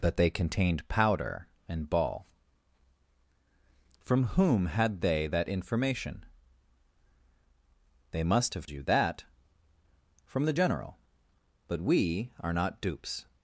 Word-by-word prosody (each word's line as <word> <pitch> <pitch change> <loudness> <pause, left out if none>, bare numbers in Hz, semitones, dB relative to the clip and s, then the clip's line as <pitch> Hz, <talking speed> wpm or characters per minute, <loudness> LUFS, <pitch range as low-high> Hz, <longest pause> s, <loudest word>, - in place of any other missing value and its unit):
"That 85 -1 +1
they 85 -1 +6
contained 85 -3 0
powder 110 -3 +1 0.2
and 80 -3 -6
ball." - - 0 1.7
"From 125 +1 +2
whom 125 - +4
had 110 -1 0
they 80 -2 +2
that 85 +2 0
information? 115 +7 -2 1.9
They 80 - -2
must 120 +9 +3
have 90 - -8
you 70 -1 -10
that." - - +2 1.0
"From 135 +3 -1
the 155 - +2
general; 180 +4 0 0.7
but - - -4
we 100 +9 +1
are 85 - -3
not 90 +3 -1
dupes." - - -5
95 Hz, 110 wpm, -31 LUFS, 85-120 Hz, 1.9 s, they